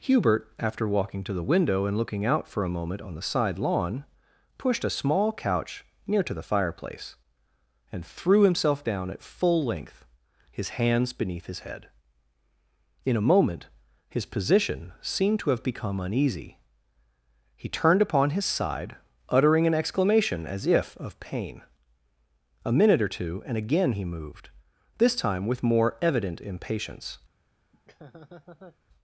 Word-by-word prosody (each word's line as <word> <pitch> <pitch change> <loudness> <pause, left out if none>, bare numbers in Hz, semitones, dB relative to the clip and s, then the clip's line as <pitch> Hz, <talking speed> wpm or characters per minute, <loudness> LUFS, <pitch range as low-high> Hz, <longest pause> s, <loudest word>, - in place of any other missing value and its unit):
Hubert, 110 - +3
after 110 0 -2
walking 100 -1 -1
to 100 - -5
the 90 -3 -3
window 140 - +2
and 100 0 -1
looking 105 -2 -2
out 120 - +1
for 100 - -3
a 90 -1 -3
moment 85 +4 -5
on 95 -5 -11
the 80 - -10
side - - -1
lawn, 110 +11 -1 0.5
pushed 250 -3 -1
a - - +1
small 190 +10 +1
couch 220 - -4 0.2
near 205 -1 +2
to - - -5
the - - -7
fireplace, 95 -5 -4 0.7
and 90 - -7
threw 195 - +3
himself 155 -7 +4
down 95 -6 -3
at - - -12
full 170 -3 +1
length, 100 - -6 0.4
his - - -6
hands 120 +1 +1
beneath 90 -7 -5
his 90 0 -8
head. - - -12 1.2
In 130 -2 +2
a 110 +1 +1
moment 175 - +4 0.4
his - - -3
position 95 - +1
seemed 205 +3 +1
to 145 - +1
have 120 -3 -1
become 110 -6 -4
uneasy; 100 - -2 1.0
he - - -10
turned 170 +5 +4
upon 145 -8 +3
his 195 +5 -1
side, - - -2 0.3
uttering 155 +5 +5
an 165 - +3
exclamation 160 - +2
as 100 0 -6
if - - +2
of - - -11
pain. - - -8 1.0
A - - -1
minute 170 - +6
or 100 - 0
two 90 +3 -6
and 125 - -4
again 130 - +1
he 100 -2 -5
moved, 80 -4 -10 0.5
this 240 +1 +4
time 100 - -1
with 125 +2 -2
more 115 -1 +2
evident 115 - 0
impatience. 105 +3 -7
115 Hz, 150 wpm, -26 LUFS, -, 1.2 s, minute